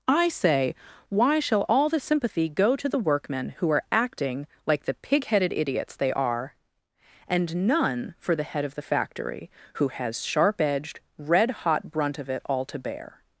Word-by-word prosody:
"I 340 +6 +5
say 145 - +2 0.3
why 245 +10 +4
shall 220 -9 +2
all 290 +3 +5
the 320 0 +1
sympathy 235 - 0
go 200 - +3
to 280 +1 -3
the 280 - 0
workmen 145 - -1
who 170 - 0
are 150 - +3
acting 145 - 0 0.2
like 150 -2 +1
the - - 0
pig 280 0 0
headed 195 -5 +2
idiots 145 -4 -2
they 135 -1 0
are, 125 0 -2 0.7
and 175 +1 0
none 135 - +1
for 170 - 0
the 150 - -2
head 150 -1 -3
of 145 0 -7
the 145 - -6
factory, - - -3 0.3
who 145 -2 +1
has 120 -3 -5
sharp 210 +1 +2
edged, 150 -1 -1 0.2
red 170 +11 +3
hot 165 -11 -1
brunt 150 -2 -2
of 135 -2 -8
it 130 - -3
all 130 -2 -1
to 145 - -8
bear?" - - -9
155 Hz, 185 wpm, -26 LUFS, 140-225 Hz, 0.7 s, I